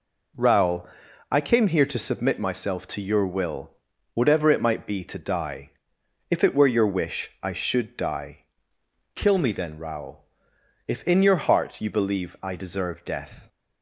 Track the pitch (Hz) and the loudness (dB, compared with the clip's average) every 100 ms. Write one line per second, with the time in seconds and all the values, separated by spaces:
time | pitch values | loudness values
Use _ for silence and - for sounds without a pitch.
0 | _ _ _ - 120 107 90 90 - - | _ _ _ 2 4 6 4 0 -6 -20
1 | - - _ 135 151 240 208 151 139 117 | -20 -20 _ -2 2 2 4 2 2 2
2 | - - 127 - 98 95 101 92 - - | 0 0 -2 -2 -2 0 -2 -4 -4 -6
3 | 98 107 95 92 87 71 73 _ _ _ | 0 0 0 -2 -2 -4 -10 _ _ _
4 | _ - 123 151 151 143 117 113 - 101 | _ 0 2 4 4 4 2 0 -4 -6
5 | 87 85 - 90 76 67 71 _ _ _ | -6 -8 -4 -4 -4 -8 -14 _ _ _
6 | _ _ _ 170 196 139 139 117 107 92 | _ _ _ 0 2 4 4 4 2 0
7 | 85 - - _ 98 95 - 127 110 - | -4 -6 -10 _ -8 -4 -2 -2 -4 -6
8 | 85 73 71 73 _ _ _ _ _ _ | -4 -4 -10 -16 _ _ _ _ _ _
9 | _ - 202 190 135 98 85 78 80 76 | _ -2 2 2 0 -2 -6 -8 -8 -8
10 | 69 - _ _ _ _ _ _ - 120 | -10 -16 _ _ _ _ _ _ -6 -4
11 | - 180 196 180 - 95 - - 107 104 | 2 4 4 2 2 2 0 -6 -2 0
12 | 98 101 87 - 95 92 92 98 90 85 | 0 -2 -4 -8 -10 -6 -4 -2 -4 -6
13 | - 76 71 - - _ _ _ | -6 -6 -8 -18 -20 _ _ _